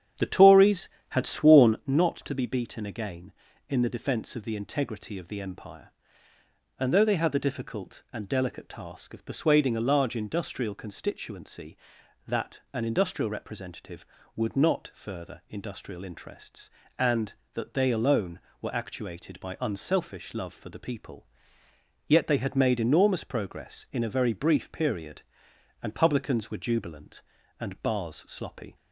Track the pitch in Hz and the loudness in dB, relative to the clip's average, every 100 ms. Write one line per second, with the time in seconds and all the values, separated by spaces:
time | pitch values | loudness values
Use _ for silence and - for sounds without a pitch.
0 | _ - 160 - 196 196 202 202 - _ | _ -4 -2 8 10 10 8 4 -6 _
1 | _ - - - 151 151 117 110 - 139 | _ -4 -2 4 10 12 10 6 0 2
2 | 175 - - 131 123 131 117 - 104 95 | 2 -2 -8 -6 -2 -4 -4 -6 -8 -6
3 | 107 85 90 _ _ _ _ 131 120 117 | -8 -8 -14 _ _ _ _ 0 0 0
4 | - 120 - 113 104 107 101 - 143 107 | -2 -2 -4 -8 -6 -6 -4 -4 -4 -6
5 | - 98 87 101 98 90 85 80 64 _ | -8 -10 -8 -8 -8 -10 -12 -14 -18 _
6 | _ _ _ _ _ _ _ _ 131 175 | _ _ _ _ _ _ _ _ 2 2
7 | 220 180 160 135 139 - - 110 95 - | 4 2 2 0 -2 -4 -8 -8 -10 -16
8 | _ 117 101 131 127 - - - 87 85 | _ -10 -2 0 0 -4 -14 -12 -12 -12
9 | - - - - 156 151 139 113 117 143 | -16 -14 -12 -2 4 4 4 0 2 2
10 | 127 117 107 165 - - 113 101 107 - | 0 -2 -2 -4 -4 -4 -4 -4 -12 -6
11 | 202 - - 95 - - 80 - - - | -6 -6 -10 -12 -12 -14 -14 -16 -20 -20
12 | _ _ - 117 - - _ 127 113 113 | _ _ -4 -4 -4 -14 _ -4 -2 0
13 | 190 - 113 104 - 101 92 90 - 85 | 0 0 -4 -4 -8 -12 -10 -14 -14 -16
14 | - _ - - 113 131 160 143 - - | -16 _ -16 -4 -2 2 2 2 -6 -14
15 | - 90 85 80 _ 104 98 - - 87 | -10 -10 -10 -16 _ -10 -10 -12 -10 -10
16 | 95 85 - - - - - _ _ - | -8 -10 -14 -16 -20 -20 -20 _ _ -2
17 | 127 117 110 - _ - 110 - 131 113 | 0 0 -2 -8 _ -8 -6 0 0 2
18 | 123 135 90 85 _ _ 110 120 - - | 4 2 2 -10 _ _ -6 -6 -8 -8
19 | 104 87 - 92 92 95 113 101 - 185 | -8 -8 -12 -10 -10 -6 -4 -4 0 -2
20 | - 90 - 113 92 - 92 90 - 120 | -2 -12 -8 -8 -8 -10 -14 -10 -10 -10
21 | - 71 _ _ _ _ _ _ _ _ | -10 -16 _ _ _ _ _ _ _ _
22 | _ 151 170 143 127 135 131 120 117 156 | _ 4 4 0 2 2 4 4 4 4
23 | 208 190 - 120 98 82 65 - - 120 | 4 2 -4 -4 -4 -8 -12 -14 -8 -4
24 | 113 123 123 104 151 143 - - 156 92 | -2 0 0 0 0 0 -2 -4 -2 -2
25 | 78 - _ _ _ _ _ _ 110 - | -8 -14 _ _ _ _ _ _ -8 2
26 | 131 143 - 120 - 101 120 117 90 76 | 2 4 0 -2 -2 -6 -2 -2 -2 -12
27 | 76 - _ _ _ _ 110 - 127 107 | -16 -20 _ _ _ _ -8 -4 -2 -2
28 | 85 - - - 104 - 76 - _ | -4 -10 -14 -10 -10 -10 -16 -18 _